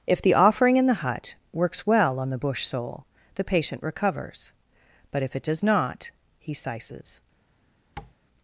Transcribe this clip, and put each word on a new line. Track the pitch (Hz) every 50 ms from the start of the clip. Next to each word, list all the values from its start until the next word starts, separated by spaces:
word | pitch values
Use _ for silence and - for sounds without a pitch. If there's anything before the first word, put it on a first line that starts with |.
| _
If | - 185 -
the | - 196 -
offering | - 180 208 214 - 254 247 254
in | 262 254
the | 262 233 170 160
hut | 127 117 - - - - _ _ _ -
works | 165 175 170 - - -
well | 208 226 226 180 139 131 131
on | 131 135
the | 131
bush | 123 - 139 131 - -
soul, | - - 127 120 123 - - - _ _ _ _ _ _
the | - 190
patient | - 202 170 147 - 143 -
recovers, | - 156 - - 208 202 147 135 - - - - - - _ _ _ _ _ _ _ _ _ _ _ _
but | - 143
if | 135 127 -
it | 135 -
does | 156 160 - 202
not | 214 214 180 135 123 - - - - _ _ _ _ _
he | _ _ 156
sices. | 147 - - 139 117 113 - - - - - - - - _ _ _ _ _ _ _ _ _ _ _ _ _ _ _ - - - _ _ _ _ _ _